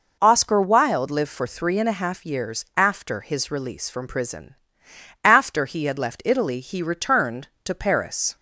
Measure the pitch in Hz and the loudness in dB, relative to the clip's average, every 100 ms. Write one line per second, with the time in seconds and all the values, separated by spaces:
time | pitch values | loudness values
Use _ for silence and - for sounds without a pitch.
0 | _ _ 208 233 - 208 190 226 294 156 | _ _ 4 4 2 2 4 4 4 0
1 | 135 147 151 - 123 - 170 190 226 185 | 0 -2 -4 -4 -6 -2 -2 0 0 -2
2 | 180 180 170 135 110 113 - - 202 190 | -4 -6 -6 -4 -4 -8 -6 0 0 0
3 | - 104 - 143 - 143 131 95 - 127 | -6 -8 -4 -6 -4 -6 -6 -8 -10 -8
4 | 127 135 123 82 69 _ _ _ _ - | -6 -6 -6 -8 -14 _ _ _ _ -20
5 | - - 202 240 - 156 135 165 143 135 | -20 2 6 6 6 -2 -2 -2 -2 -2
6 | 123 - - 131 170 123 127 185 160 170 | -4 -2 0 0 0 -4 -6 -6 -4 -4
7 | - 254 131 120 - _ - 180 202 147 | 0 2 2 -4 -12 _ -8 -4 0 0
8 | 87 - - - | -2 -6 -6 -4